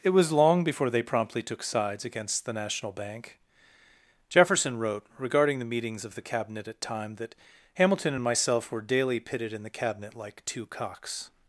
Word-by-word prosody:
It - - +4
was 185 -3 +6
long 160 +3 +7
before 145 -5 0
they 120 -1 +1
promptly 115 -1 -1
took - - -8
sides 105 -1 -2
against 110 -3 -3
the 120 - -5
national 105 -2 -4
bank. 105 +3 -11 0.9
Jefferson 175 -8 +6
wrote 105 -2 -3
regarding 145 +2 +3
the 120 - -5
meetings 115 -2 -4
of 110 -5 -12
the - - -9
cabinet 110 -2 -6
at 110 - -13
time 110 -1 -6
that 115 +1 -10 0.4
"Hamilton 185 -4 +4
and 130 - -3
myself 120 -1 +2
were 115 - -4
daily 130 +1 +1
pitted 115 -4 -6
in 110 -1 -9
the 110 - -11
cabinet 105 -2 -5
like 105 -3 -13
two - - -5
cocks." - - -8
115 Hz, 185 wpm, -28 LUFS, 110-135 Hz, 0.9 s, long